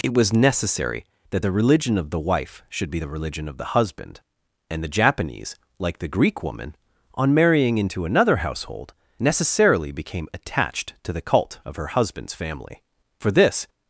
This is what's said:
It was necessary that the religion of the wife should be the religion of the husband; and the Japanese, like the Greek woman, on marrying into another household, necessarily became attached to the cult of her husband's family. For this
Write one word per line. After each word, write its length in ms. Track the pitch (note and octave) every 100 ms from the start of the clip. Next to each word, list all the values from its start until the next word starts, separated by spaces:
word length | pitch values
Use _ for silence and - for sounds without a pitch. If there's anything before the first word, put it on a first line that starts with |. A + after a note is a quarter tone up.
It 100 | B2+
was 180 | A#2+ G#2+
necessary 720 | A2+ C3+ - G2+ - B1 A#1 - _ _
that 140 | G2
the 100 | G2
religion 460 | F#2+ A#2+ D#3 B2 G#2
of 140 | D2+
the 80 | E2
wife 440 | D#2 F2 C2 - _
should 200 | - F2
be 120 | E2
the 100 | D2+
religion 400 | D#2 D#2+ D#2 D2+
of 80 | C2
the 200 | - A#2+
husband; 440 | A2 - - G1+ _ _ _ _ _
and 140 | E2
the 60 | D#2+
Japanese, 680 | G2+ A#2+ C#3+ D#2+ G#1+ - - _ _
like 220 | F2+ -
the 160 | D2+ F#2
Greek 260 | F#3+ -
woman, 340 | D#2 A1 C2 - _ _ _
on 200 | - C3+
marrying 440 | D3 E3+ D#3+ B2 A2+
into 260 | G2 -
another 340 | E2 C#3 A#3 A#2+
household, 540 | D2+ - - A1 - _ _ _
necessarily 720 | B2+ D#3+ E3+ - G#3 G2+ D2
became 360 | C#2+ - F2+ D#2
attached 580 | - - - D#2 - - _
to 100 | -
the 80 | E2
cult 380 | - B2 - -
of 120 | - D#2
her 120 | D2+ B2+
husband's 380 | A#2 - A#1
family. 480 | - E2 C#2+ - - _ _ _ _
For 140 | G#2+
this 360 | G2+ - - - _